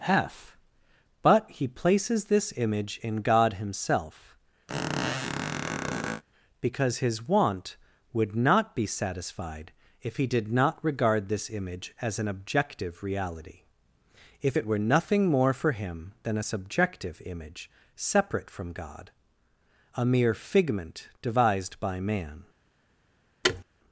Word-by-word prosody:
f - - +1 0.6
But 215 0 +7
he 140 - -4
places 200 - +2
this 210 0 +2
image 105 -3 -2
in 110 -1 -3
God 115 +1 +5
himself, 100 0 -3 2.2
because 125 0 0
his 115 -2 -1
want 180 - +2 0.4
would 110 -2 0
not 195 - +4
be 115 -4 -1
satisfied 90 -3 -6 0.3
if 115 -1 -7
he 140 - +1
did 115 -3 -1
not 130 +6 +3
regard 115 -10 +2
this 105 0 -3
image 95 -3 -8
as 115 -4 -3
an 110 -2 -1
objective 100 - -3
reality, 95 -5 -6 0.8
if 140 -3 +1
it - - +1
were 110 -1 +1
nothing 165 - +4
more 135 -4 +5
for 155 +4 +1
him 95 -3 -9
than 110 -2 -2
a 105 - -2
subjective 105 - -1
image, 85 -4 -11 0.3
separate - - +1
from 90 -3 -9
God, - - -13 0.8
a 120 - 0
mere 120 -2 +4
figment 105 - 0
devised 110 -6 +2
by 95 -3 -3
man. 95 -7 -4
110 Hz, 120 wpm, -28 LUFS, 95-135 Hz, 2.2 s, But